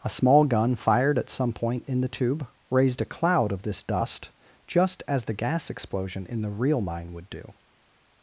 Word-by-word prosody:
A - - -3
small 140 +4 +6
gun 120 -2 +2
fired 125 +5 +3
at - - -5
some 125 -3 0
point 115 +2 -3
in 125 -2 -1
the 130 - 0
tube 130 +3 -2 0.2
raised 130 0 +3
a - - -5
cloud 165 - +2
of 95 -2 -4
this 105 -1 -4
dust - - -3 0.3
just 185 +1 +1
as 135 -5 -1
the 110 - -3
gas 120 +10 0
explosion 95 0 -6
in 115 +3 -5
the 105 - -3
real 125 +6 0
mine 85 -2 -7
would 85 +3 -14
do. - - -13
125 Hz, 195 wpm, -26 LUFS, 105-135 Hz, 0.3 s, small